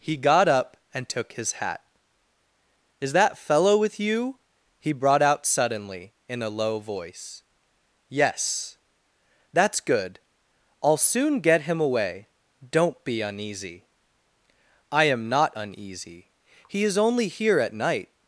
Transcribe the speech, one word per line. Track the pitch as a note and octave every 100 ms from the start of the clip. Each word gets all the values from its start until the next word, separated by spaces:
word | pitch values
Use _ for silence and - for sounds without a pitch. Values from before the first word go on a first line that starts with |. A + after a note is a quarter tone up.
He | - D#3
got | C#3+ E3 F#3+
up | C3+ - _ _
and | C3 B2
took | B2 A2+
his | - A2+
hat. | - G2+ D#2+ _ _ _ _ _ _ _ _ _ _ _ _
"Is | C#3
that | E3 G3+ -
fellow | - D3+ F#3+ G#3
with | G#3+ -
you?" | G#3 A3 B3+ C4 _ _ _ _
he | D3+
brought | C#3 C#3 C#3
out | C#3+ D3
suddenly, | - - A#2+ A2 G2+ F#2 F#2+ _ -
in | B2
a | A2
low | G#2+ A2 A2
voice. | G#2+ G2 E2+ - - - _ _ _ _ _ _ _
"Yes." | C3+ C#3 - - - - - _ _ _ _ _ _ _
"That's | D#3+ G#3 -
good. | - A#2+ F#2 - _ _ _ _ _ _
I'll | C#3+ D3+
soon | - A#3 D4 C4+
get | D#3+ E3
him | D3 E3
away. | D3 B2 G2 F#2 G#2+ _ _ _ B2+
Don't | D#3+ E3+ -
be | - A2+
uneasy." | G#2 G2+ G#2 G2 F#2+ F2 _ _ _ _ _ _ _ _ _ _ _
"I | D3
am | D#3 B2 A2+
not | C3 D#3
uneasy. | A2 G#2 G2 G2+ F#2 - E2+ _ _ _ _ _
He | G3
is | G#3 F#3+
only | A3 A#3+ G#3
here | - A3 F3
at | A2+
night. | G#2+ C#3+ C3 - _